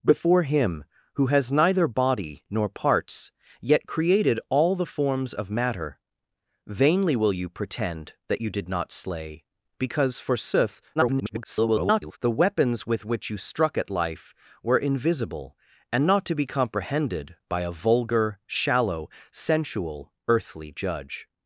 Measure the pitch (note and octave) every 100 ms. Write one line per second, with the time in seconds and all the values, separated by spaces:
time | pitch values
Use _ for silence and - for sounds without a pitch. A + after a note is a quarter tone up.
0 | D3 D3 E3+ F3+ D3 D3 G#2+ D#2 C#2 _
1 | _ - C3 C#3+ A#2+ C#3+ F3 F#3+ D#3+ A2+
2 | C3 A#2+ D#2 C#2+ _ G#2+ G#2 - D3 G2+
3 | - - - _ _ - A#2 D3 - -
4 | E3 G3 E3 A2 - C#3 E3+ F#3 F3 -
5 | C#3 C3 C3 - F#2+ G#2+ B2 G2+ D#2 -
6 | _ _ _ _ _ _ - G2+ C#3 F#3
7 | F#3+ B2 G#2+ F#2 F2+ - G2+ - F#2+ E2
8 | D2+ _ _ G#2 A2 G2+ F2 F#2 E2+ -
9 | F#2+ E2 D#2 D2+ _ _ _ _ C3 -
10 | C3+ - - B2 - F3+ A2+ - _ D#3
11 | D#3+ C3+ - G#2 - - A2+ A2 F#3+ G#3+
12 | - - B2 A2+ F#3 - C3 A#2+ - A2+
13 | G#2+ A#2 - G#2 - - D#3 - - F#2+
14 | E2+ D#2+ - _ - - A2 B2+ C#3+ C#3
15 | C#3+ D#3 A2 D#2 C2 _ _ _ _ B2
16 | D#3 G3 - D3+ C3+ C#3 A#2+ - - D3
17 | C#3+ E2+ D2 - _ F2 F2 E2 A2 A#2+
18 | A#2 A#2 G#2+ G#2 _ - - B2+ A2 E2
19 | D#2 - - - - D#3 D3+ G#2+ E2 D2
20 | C#2+ _ - A#2 - - D#2 - F#2+ D#2+
21 | C#2 - - _